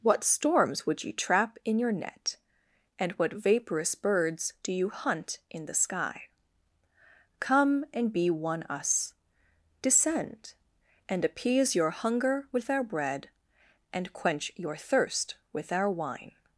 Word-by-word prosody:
What - - +4
storms 315 +2 +4
would - - -1
you - - -7
trap 210 +5 +2
in 220 -1 +1
your 240 0 +1
net, 205 - -4 0.6
And 180 -1 -1
what 170 -4 0
vaporous 205 -6 +1
birds 165 -5 0
do - - -4
you 185 +1 0
hunt - - -4
in - - -11
the - - -11
sky? - - 0 1.1
Come 280 +1 +4
and 235 -5 -1
be 175 0 +2
one 165 0 -2
us. 145 -1 0 0.7
Descend 260 -3 +4 0.6
and 180 -4 0
appease 255 +9 +2
your 165 -6 +3
hunger 255 - -1
with 250 +1 -3
our 275 -1 +1
bread 145 - -4 0.6
and 180 0 -5
quench 165 -6 -1
your 160 -5 -6
thirst 265 - 0 0.2
with 150 +2 -7
our 190 +3 +1
wine." 160 -9 -6
200 Hz, 140 wpm, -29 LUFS, 165-250 Hz, 1.1 s, What